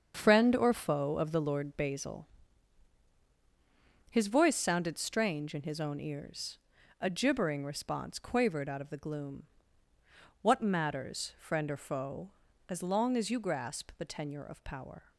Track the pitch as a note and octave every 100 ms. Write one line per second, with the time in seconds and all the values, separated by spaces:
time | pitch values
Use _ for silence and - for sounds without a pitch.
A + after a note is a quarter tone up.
0 | _ - A3+ G#3+ A#3+ B3 A#3+ A#3 - D3
1 | C#3+ D#3 D#3 D#3+ D3 C#3+ C#3+ - C#3+ C#3
2 | - - - - - _ _ - - _
3 | _ _ _ _ _ _ _ _ _ _
4 | - A#3 G3+ B3 E4+ - - F3 E3+ -
5 | - A3+ A3 D3+ D3+ D3+ D#3 D#3 D3+ C#3+
6 | D3 C#3+ - - - - _ _ - _
7 | F#3+ F3 B3+ C4 E3 C#3+ C#3 D3 - D3
8 | C3 - - A#3+ A#3+ D#3 C#3 C#3 C#3 D3
9 | D#3 D3 C#3+ C3+ - _ _ _ _ _
10 | _ - - _ G#3 - A3 F3+ D3+ C#3
11 | A2+ - - - - D#3+ D3+ C#3 - C#3
12 | C#3 C3+ F#3+ _ _ _ - F3 F3+ G3+
13 | B3 B3 F#3 A#3+ F#3 C#3+ A#2+ - - -
14 | E3+ - D3 C#3+ - - - C#3 - -
15 | -